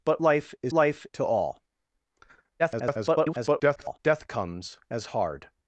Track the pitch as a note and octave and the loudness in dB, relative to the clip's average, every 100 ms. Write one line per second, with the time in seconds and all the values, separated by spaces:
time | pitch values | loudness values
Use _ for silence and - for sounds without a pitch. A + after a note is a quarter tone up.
0 | - D#3 D#3+ D3 - - B2+ D#3+ D3 D3 | 0 2 4 2 -2 -8 -2 2 2 0
1 | - - C3+ A2 D#2 - _ _ _ _ | -14 -4 0 0 -2 -6 _ _ _ _
2 | _ _ _ - _ _ E3 A2+ B2 - | _ _ _ -20 _ _ -2 0 -4 -2
3 | G#2+ D#3+ D#3 D#3 A#2 D3 C#3+ C#3+ - - | 2 2 2 0 0 2 2 0 -10 -2
4 | D#3 D#3 - A2+ F2+ F2 F2+ - _ A#2 | 0 0 -2 -4 -4 -6 -12 -18 _ -8
5 | - A#2 F2 C#2+ - _ | -4 -2 -2 -4 -16 _